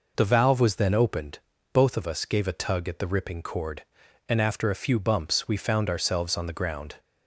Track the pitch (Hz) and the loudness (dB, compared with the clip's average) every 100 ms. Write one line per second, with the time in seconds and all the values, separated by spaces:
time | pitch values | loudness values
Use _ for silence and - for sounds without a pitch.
0 | _ - 101 117 131 127 120 - 98 104 | _ -2 4 4 4 4 2 2 2 4
1 | 120 - 71 - _ _ _ 131 131 - | 2 0 -8 -16 _ _ _ 4 4 2
2 | 87 78 - 107 95 90 - 92 87 85 | -4 -6 -2 0 0 -4 -2 -2 -2 -6
3 | 90 95 - 85 - 95 78 76 - _ | -2 -2 -2 -10 -6 -6 -6 -10 -16 _
4 | _ _ - 113 110 - 110 95 - 120 | _ _ -2 2 2 0 -2 -2 0 0
5 | 98 104 76 - - 104 - 107 104 87 | 2 0 0 -4 -2 -4 0 0 0 -2
6 | - 90 87 - 85 85 87 76 73 - | -2 -2 -2 -4 -6 -4 -4 -4 -10 -16
7 | _ _ | _ _